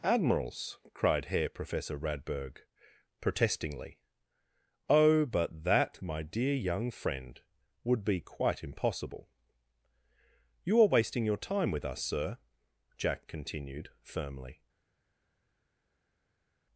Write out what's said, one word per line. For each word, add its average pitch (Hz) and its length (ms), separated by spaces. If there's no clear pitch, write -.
"Admirals?" 135 760
cried 78 320
Herr 82 220
Professor - 480
Radberg, 71 640
protestingly. 76 800
"Oh, 156 380
but 85 380
that, 107 380
my 80 220
dear 117 320
young 107 380
friend, 65 500
would 117 220
be 98 160
quite - 420
impossible." - 640
"You 214 180
are 214 60
wasting 120 380
your 107 120
time 190 340
with 76 120
us, 67 200
sir," 80 380
Jack - 320
continued, 71 600
firmly. 67 600